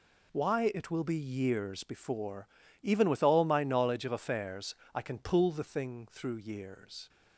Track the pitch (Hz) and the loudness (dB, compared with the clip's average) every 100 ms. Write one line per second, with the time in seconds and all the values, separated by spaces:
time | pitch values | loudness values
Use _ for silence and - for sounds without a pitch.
0 | _ _ _ 139 160 226 233 180 - 165 | _ _ _ -2 2 4 2 0 -2 -2
1 | 160 165 139 127 131 113 101 95 - - | 0 -2 -2 0 2 2 -2 -8 -10 -10
2 | - 117 104 98 98 _ - _ 226 202 | -4 -4 -4 -8 -14 _ -20 _ 0 4
3 | 202 135 147 160 165 147 143 127 123 120 | 4 6 6 6 4 2 2 2 2 0
4 | 127 117 - 117 98 95 - - - 123 | -4 -4 -2 -4 -4 -8 -10 -14 -10 -10
5 | - 123 - 180 180 151 143 151 131 120 | -8 -10 2 2 4 0 -6 -6 -6 -10
6 | 113 - 135 113 104 104 95 95 - - | -14 -8 -6 -6 -6 -8 -10 -14 -16 -16
7 | - _ _ | -16 _ _